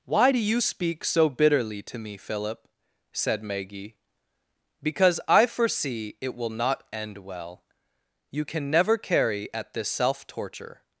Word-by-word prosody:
"Why 265 Hz, -, +5 dB
do 250 Hz, -, +1 dB
you 225 Hz, +2 st, +1 dB
speak 170 Hz, -7 st, -1 dB
so 160 Hz, -2 st, +4 dB
bitterly 130 Hz, -7 st, +2 dB
to -, -, -10 dB
me, 105 Hz, -3 st, -9 dB
Philip?" 105 Hz, +3 st, -6 dB, 0.4 s
said 110 Hz, 0 st, -1 dB
Maggie. 100 Hz, +1 st, -7 dB, 0.8 s
"Because 170 Hz, +3 st, +3 dB
I 225 Hz, -, +8 dB
foresee 140 Hz, -, -1 dB
it 130 Hz, -1 st, -4 dB
will 120 Hz, -1 st, -3 dB
not 120 Hz, +4 st, -1 dB
end 105 Hz, -2 st, -7 dB
well; 90 Hz, -2 st, -11 dB, 0.7 s
you 150 Hz, +2 st, -3 dB
can 145 Hz, -2 st, -4 dB
never 185 Hz, +8 st, +5 dB
carry 110 Hz, -, 0 dB
at -, -, -7 dB
this -, -, -2 dB
self -, -, 0 dB
torture." -, -, -10 dB
120 Hz, 145 wpm, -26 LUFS, 105-165 Hz, 0.8 s, I